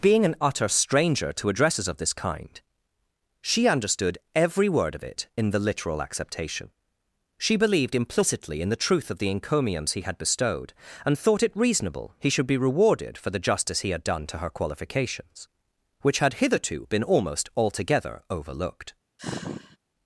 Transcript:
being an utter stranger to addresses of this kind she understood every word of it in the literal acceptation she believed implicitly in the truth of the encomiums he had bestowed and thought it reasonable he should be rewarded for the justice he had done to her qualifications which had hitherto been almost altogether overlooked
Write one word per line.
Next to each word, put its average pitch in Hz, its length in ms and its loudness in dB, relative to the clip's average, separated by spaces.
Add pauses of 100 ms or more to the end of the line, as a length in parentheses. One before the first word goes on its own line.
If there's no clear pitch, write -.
being 208 240 6
an 165 140 2
utter 131 300 0
stranger 139 640 2
to - 160 -2
addresses 101 400 0
of 78 80 -8
this - 160 -2
kind - 480 -8 (800)
she 233 260 2
understood 101 500 2 (160)
every 175 360 2
word 90 260 0
of 73 80 -12
it - 240 -10 (100)
in 107 140 2
the 101 80 2
literal 92 420 -2
acceptation - 680 -8 (680)
she - 200 2
believed 190 360 2
implicitly 117 680 0
in 90 80 0
the 113 100 0
truth - 320 0
of 90 80 -6
the 101 100 0
encomiums 95 680 0
he 98 80 -4
had 92 140 -6
bestowed 80 560 -2 (320)
and 143 140 2
thought 214 240 4
it 226 100 2
reasonable 101 640 -2
he 139 120 0
should 135 180 0
be 135 100 2
rewarded 131 600 2
for - 120 -6
the 95 140 -4
justice 95 380 0
he 104 80 -2
had 85 160 -2
done 80 220 -2
to - 100 -10
her 85 120 -4
qualifications - 1000 -6 (520)
which - 180 2
had 139 160 2
hitherto 85 540 0
been 107 140 2
almost 98 540 0
altogether 104 720 -2
overlooked 76 640 -6 (1120)